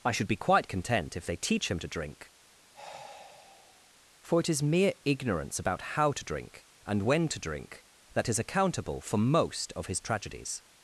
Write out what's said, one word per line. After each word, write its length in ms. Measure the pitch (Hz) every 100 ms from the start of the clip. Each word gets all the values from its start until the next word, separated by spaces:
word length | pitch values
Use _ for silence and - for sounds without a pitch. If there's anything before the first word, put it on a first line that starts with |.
I 80 | 123
should 160 | - -
be 80 |
quite 320 | 107 - 190 -
content 480 | 95 87 113 71
if 120 | 90 -
they 80 |
teach 340 | 87 - 220 -
him 80 | 87
to 80 | 78
drink; 440 | 85 73 - - - - - - - - - - - - - - - - - - - - -
for 180 | - 170
it 80 | 165
is 140 | 147
mere 320 | 147 170 190 -
ignorance 540 | 143 139 131 85 69 -
about 360 | 95 90 -
how 160 | - 151
to 140 | -
drink 400 | - 73 60 - - - -
and 160 | 104
when 260 | 101 151 160
to 140 | -
drink 420 | 80 73 60 - - - -
that 160 | 117 -
is 100 | 113
accountable 640 | - 196 190 139 82 69
for 160 | - 104
most 560 | 117 160 90 - -
of 140 | - 90
his 120 | 92
tragedies. 640 | - 110 - - - - - -